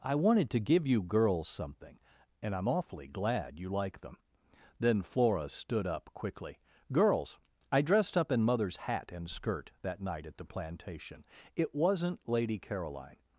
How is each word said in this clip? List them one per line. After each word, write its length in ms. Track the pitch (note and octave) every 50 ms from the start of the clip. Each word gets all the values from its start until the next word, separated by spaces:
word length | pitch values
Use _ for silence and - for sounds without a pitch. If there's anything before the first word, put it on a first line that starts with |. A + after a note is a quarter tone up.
| -
"I 120 | C3+ C#3+
wanted 340 | D3 E3 G#3+ A#3 A3 D#3+ A#2
to 80 | - A#2
give 280 | G#2 G2 D#3 F3+ D#3
you 160 | C3+ B2+ A2 F#2
girls 440 | F2 G#2 A2 A2 G#2 F#2 E2 D#2
something, 540 | - - - F2 D2 C#2+ _ - C#2+ C#2 _ _ _ _ _ _ _ _ _
and 140 | - G#2+ G2
I'm 140 | F#2 F#2 A2+
awfully 360 | C#3+ F3+ - - - D#2 C#2+
glad 540 | C2+ C#2+ F#2 G2 A2 B2 G#2+ D2+ C2 D2 D#2
you 80 | F2+
like 320 | F#2 G2 G2 G2 G2 - -
them." 180 | - C2+ C#2 _ _ _ _ _ _ _ _ - - - _ _
Then 220 | A2+ A#2+ A2+ G#2
Flora 480 | F2+ - - C3 B2 A#2 G#2 E2 D2+ C#2+
stood 360 | - - - - B2 G#2+ F#2
up 240 | F#2 E2 D2 _ - _
quickly. 460 | - - G2+ - - F2 D2+ C#2+ _ _ _ _ _ _ _
"Girls! 480 | B2+ D#3 G#3 G#3+ C#3+ E2+ D2 - - _ _ _ _ _ _ _
I 120 | - C#3
dressed 340 | D3+ D3 F#3+ G#3+ G3 - -
up 160 | F3+ D#3+ -
in 100 | C#3+ A#2
Mother's 460 | A2 A#2 B2 A#2 G#2+ F#2 - - -
hat 240 | - A#2 F2+ - -
and 180 | F2+ E2+ E2+ E2
skirt, 420 | - - - - F#2+ D2+ - - _ _
that 180 | - F#2+ F2+ F#2
night 260 | G2 F#2+ E2+ D#2 D2+
at 120 | - -
the 80 | - E2+
plantation. 800 | - - - E2+ D#2+ E2+ D#2+ - G2+ E2+ D#2 - - D2 C#2 - _ - - - - _
It 180 | - E3 D3 -
wasn't 540 | C#3+ D#3 F#3 G3+ E3+ E3+ F3 F3+ - _ -
Lady 280 | A#2 A#2 A#2+ A2 A2
Caroline." 600 | G2+ - - G#2+ F#2+ E2+ D#2 C#2+ C#2 C2+ C#2 - _ _ _ _